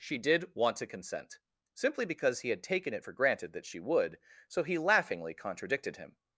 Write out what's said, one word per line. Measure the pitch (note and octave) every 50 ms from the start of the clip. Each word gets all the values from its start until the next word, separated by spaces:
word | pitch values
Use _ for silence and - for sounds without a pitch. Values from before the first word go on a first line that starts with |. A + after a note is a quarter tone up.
She | - - D#3
did | B2 A#2 C#3+ D#3+ E3+ F3+ - _
want | G#2+ A#2 A#2 G#2+
to | - A#2+
consent, | G#2+ - F#2+ F2+ - - D2+ - _ - - _ _ _ _ _ _ _
simply | - - C#4 D4+ - A#3+
because | F3 D#3+ - D3+ C3 B2 -
he | - B2
had | G#2+ F#2 -
taken | - F#3+ F#3+ F#3+ C3+
it | A2 G2 -
for | -
granted | E2+ - C3 C3+ A2+ - F2+ D#2+
that | E2 F2 -
she | - - E2+
would, | E2+ B2 E3+ C#3+ F2+ E2 D#2+ - _ _ - - -
so | _ - F3+ D#3
he | D#3 F3+ E3
laughingly | D#3 F#3+ G#3+ G3+ - - F#2+ E2+ E2 E2 E2
contradicted | - - G#2 F2+ - G2+ F#2 C3 C#3 - F#2+ -
him. | - D#2 C#2+ _ _ _ _ _